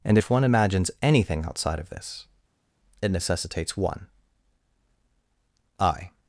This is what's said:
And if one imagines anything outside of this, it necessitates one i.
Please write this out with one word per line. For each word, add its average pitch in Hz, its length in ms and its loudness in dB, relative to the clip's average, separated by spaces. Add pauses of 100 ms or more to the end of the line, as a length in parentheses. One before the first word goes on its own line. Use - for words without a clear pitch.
And 107 140 6
if 107 140 4
one 123 140 4
imagines 104 480 2 (100)
anything 101 440 2
outside 80 340 -4
of - 100 -14
this, - 360 -16 (760)
it 104 80 -2
necessitates 87 680 -4
one 90 300 -4 (1700)
i. 92 340 -2 (140)